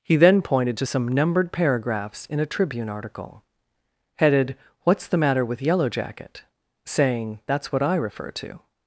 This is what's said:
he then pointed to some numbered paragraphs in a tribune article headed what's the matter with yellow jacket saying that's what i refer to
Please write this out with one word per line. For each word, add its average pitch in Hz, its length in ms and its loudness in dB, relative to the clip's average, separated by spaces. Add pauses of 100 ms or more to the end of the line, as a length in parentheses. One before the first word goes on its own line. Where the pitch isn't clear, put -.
he 165 120 2
then 180 260 8
pointed 123 360 0
to 139 80 -2
some 127 240 -2
numbered 165 440 0
paragraphs 117 720 -2
in 147 140 -4
a 151 60 -2
tribune 123 440 -4
article 104 540 -12 (720)
headed 139 400 4 (260)
what's - 260 2
the 175 100 0
matter 135 260 2
with 117 160 -6
yellow 151 300 0
jacket - 540 -10 (420)
saying 117 600 -2
that's 143 240 -4
what 135 100 0
i 170 140 0
refer 120 340 -6
to - 300 -12 (260)